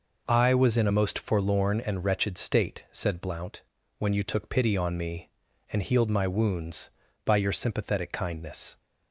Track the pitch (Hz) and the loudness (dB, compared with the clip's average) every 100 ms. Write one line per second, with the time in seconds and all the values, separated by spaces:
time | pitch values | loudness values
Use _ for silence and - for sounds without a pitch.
0 | _ _ - 120 123 127 127 113 107 104 | _ _ 0 2 4 4 4 4 2 2
1 | 104 - - 104 98 101 98 104 110 95 | 0 -2 0 0 2 2 0 0 -2 -2
2 | 92 92 107 90 - 120 95 - - - | -2 -2 -2 0 2 2 0 -8 -8 -2
3 | 107 90 95 85 87 - _ _ _ _ | 0 -2 -6 -6 -8 -12 _ _ _ _
4 | 104 101 101 107 - 131 117 98 87 87 | 0 0 0 -4 -2 0 0 0 0 -2
5 | 85 85 - _ _ _ _ 104 - 123 | -4 -6 -12 _ _ _ _ -4 0 0
6 | 113 104 95 95 110 90 82 - - _ | 2 2 0 0 0 0 -4 -4 -6 _
7 | _ _ - 104 98 98 120 110 - 101 | _ _ 2 2 2 0 0 -2 -2 -4
8 | 87 - 90 80 80 - - - _ _ | -4 -4 -4 -4 -6 -6 -6 -8 _ _
9 | _ | _